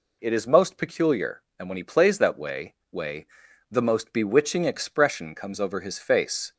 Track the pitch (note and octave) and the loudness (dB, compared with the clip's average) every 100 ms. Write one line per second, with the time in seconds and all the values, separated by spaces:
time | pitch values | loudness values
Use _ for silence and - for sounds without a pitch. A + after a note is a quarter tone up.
0 | _ _ A2+ A2 A2 D#3 F#3+ _ D#3 - | _ _ -2 -2 4 4 4 _ -10 0
1 | D#3+ A#2+ C2+ - _ _ F#2 F#2 F2 D#3+ | 0 0 -2 -8 _ _ -10 -8 -2 4
2 | F#3+ G3+ G2 C#2+ D2 C2+ E2 _ _ F2 | 4 4 0 0 -8 -8 -10 _ _ -8
3 | D2+ D2+ - - - _ _ A#2 A#2 A2 | -6 -8 -14 -20 -20 _ _ -2 0 0
4 | - A#2 G#2 B2+ D3 F3 D#3+ - - - | -2 -2 4 4 2 -2 -2 -4 -6 0
5 | D3 - D#2+ - G2 G2+ G2 F#2+ F#2+ - | 0 0 -12 -10 -12 -6 -4 -4 -8 -12
6 | - A#2 - - - | 2 2 2 -6 -8